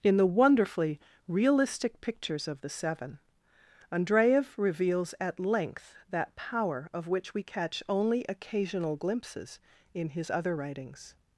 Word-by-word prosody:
In 200 Hz, -1 st, +6 dB
the 195 Hz, -, +7 dB
wonderfully 185 Hz, -, +5 dB, 0.3 s
realistic 245 Hz, +4 st, +2 dB
pictures 165 Hz, -10 st, -4 dB
of 145 Hz, -3 st, -7 dB
the 140 Hz, -, -8 dB
seven, 155 Hz, -3 st, -5 dB, 0.7 s
Andreyev 225 Hz, +9 st, +4 dB
reveals 180 Hz, -3 st, +1 dB
at 180 Hz, -1 st, -4 dB
length 200 Hz, +5 st, -2 dB
that -, -, -3 dB
power 180 Hz, -, -3 dB
of 170 Hz, 0 st, -6 dB
which 185 Hz, +2 st, -2 dB
we 205 Hz, -, -3 dB
catch 170 Hz, -4 st, -4 dB
only 220 Hz, +5 st, +1 dB
occasional 190 Hz, -4 st, -3 dB
glimpses 195 Hz, +10 st, -5 dB, 0.3 s
in 170 Hz, -4 st, -4 dB
his 165 Hz, +1 st, -6 dB
other 175 Hz, 0 st, 0 dB
writings. 140 Hz, -4 st, -9 dB
185 Hz, 130 wpm, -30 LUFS, 165-215 Hz, 0.7 s, the